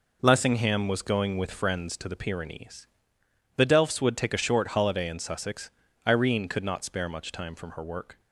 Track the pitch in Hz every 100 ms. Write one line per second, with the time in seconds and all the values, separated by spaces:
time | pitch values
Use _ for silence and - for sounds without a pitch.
0 | _ _ 127 127 131 120 113 104 101 95
1 | - 104 101 95 92 - 98 92 85 -
2 | 95 87 - 92 78 - - - - _
3 | _ _ _ _ _ - 131 151 156 -
4 | 127 113 117 101 - 120 92 107 104 92
5 | 85 82 - 82 101 - - _ _ _
6 | - 117 127 113 92 107 98 90 - 98
7 | 87 82 - - 85 82 85 82 80 87
8 | - - _